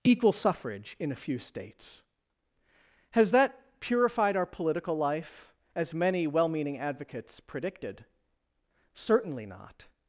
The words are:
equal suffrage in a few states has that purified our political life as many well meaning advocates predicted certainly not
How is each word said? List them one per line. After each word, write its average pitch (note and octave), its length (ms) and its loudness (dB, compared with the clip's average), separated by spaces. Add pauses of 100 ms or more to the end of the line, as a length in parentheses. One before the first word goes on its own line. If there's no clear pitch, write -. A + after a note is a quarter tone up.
equal A#3+ 280 6
suffrage A2 680 -4
in D3 120 -4
a B2+ 100 -8
few C3 160 -4
states - 640 -12 (1080)
has A3 220 4
that C4 280 4 (220)
purified A#3 540 2
our F3+ 100 0
political D#3+ 500 -2
life D3+ 580 -4 (220)
as E3 180 -4
many F3 320 0
well D#3+ 220 2
meaning D3 300 -4
advocates C#3 640 -10
predicted C3 640 -10 (880)
certainly F3+ 520 0
not - 440 -18 (200)